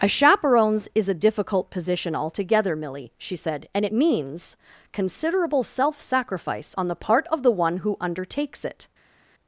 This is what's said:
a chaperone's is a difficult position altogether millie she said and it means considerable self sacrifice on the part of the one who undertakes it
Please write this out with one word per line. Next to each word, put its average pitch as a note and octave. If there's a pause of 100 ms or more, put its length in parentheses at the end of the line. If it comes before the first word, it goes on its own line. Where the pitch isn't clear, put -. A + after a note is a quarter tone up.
a G3
chaperone's A#3
is G#3
a F3+
difficult G#3
position E3+
altogether F#3
millie C#3+
she -
said D#3
and G#3
it G3+
means F#3+ (360)
considerable C#4+
self C#4+
sacrifice F3+
on F3+
the F3
part -
of D4
the B3
one F3
who G3
undertakes F#3
it - (600)